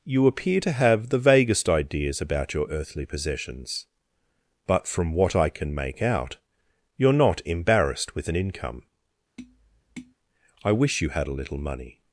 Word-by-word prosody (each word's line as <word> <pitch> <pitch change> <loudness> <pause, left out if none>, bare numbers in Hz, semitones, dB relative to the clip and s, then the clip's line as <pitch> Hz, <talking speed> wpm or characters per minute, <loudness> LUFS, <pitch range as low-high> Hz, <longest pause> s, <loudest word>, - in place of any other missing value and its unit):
You 135 0 +3
appear 185 +8 +2
to 190 - -1
have 120 -5 +3
the 135 -2 +1
vaguest 130 -6 +5
ideas 75 -2 -1
about - - -3
your 75 - -2
earthly 75 0 -7
possessions; 65 -3 -6 0.8
but - - +1
from 85 -3 -2
what 95 +2 +2
I - - +4
can 75 -1 -7
make 65 -2 -6
out 65 +2 -1 0.6
you're 135 0 +5
not 145 -2 +4
embarrassed 85 +6 +1
with - - -7
an 85 - -3
income. 85 -9 -5 1.8
I 100 - +2
wish 135 0 +2
you 80 - -1
had 75 0 -3
a - - -5
little 70 +1 -8
money." 65 -4 -10
85 Hz, 155 wpm, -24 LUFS, -, 1.8 s, vaguest